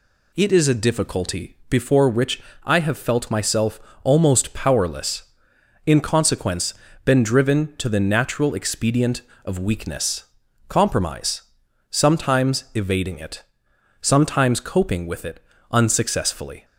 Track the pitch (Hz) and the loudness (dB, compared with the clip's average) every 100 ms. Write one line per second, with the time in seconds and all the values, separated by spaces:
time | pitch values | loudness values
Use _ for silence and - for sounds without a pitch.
0 | _ _ _ - 202 185 143 117 113 117 | _ _ _ 0 4 4 4 2 0 0
1 | 98 95 90 92 87 _ - 127 - 139 | -4 -4 -4 -8 -12 _ -2 -2 2 4
2 | 135 110 135 - - - - 165 160 127 | 4 2 -2 -4 -12 -14 -2 0 0 -4
3 | - 120 - 107 101 110 110 - - - | -2 -2 0 -4 0 0 0 -4 -20 -6
4 | 131 151 160 127 - - 135 123 87 69 | 2 4 6 4 0 -2 2 2 2 -4
5 | - - _ _ _ _ _ _ - 151 | -8 -10 _ _ _ _ _ _ 2 2
6 | - 156 156 143 107 90 - - - - | 4 0 0 -2 -4 -4 -8 -10 -20 -6
7 | - 131 110 123 135 143 151 - 127 104 | 2 2 4 2 2 0 -2 -6 -2 0
8 | 98 107 127 - 147 - - - 117 120 | 2 0 -2 -2 -2 -2 -8 -4 -2 0
9 | 120 120 _ _ - 92 95 110 - 71 | 0 -2 _ _ -8 -4 -4 -4 -6 -6
10 | - - _ _ _ _ - 165 202 120 | -6 -6 _ _ _ _ -4 0 2 0
11 | 85 64 - - _ _ _ _ _ - | -2 -6 -8 -8 _ _ _ _ _ 0
12 | 147 160 - 131 131 131 - 110 95 95 | 2 2 0 0 2 -2 -4 -6 -2 -2
13 | 92 80 78 - _ _ _ _ _ _ | -2 -8 -14 -16 _ _ _ _ _ _
14 | - 139 151 - 131 117 - 185 190 90 | 2 2 2 2 0 0 -2 -2 0 -4
15 | 85 85 87 - _ _ _ 120 113 - | -6 -8 -8 -12 _ _ _ 0 2 0
16 | 87 - - - 71 - _ | -2 -4 -4 -6 -14 -14 _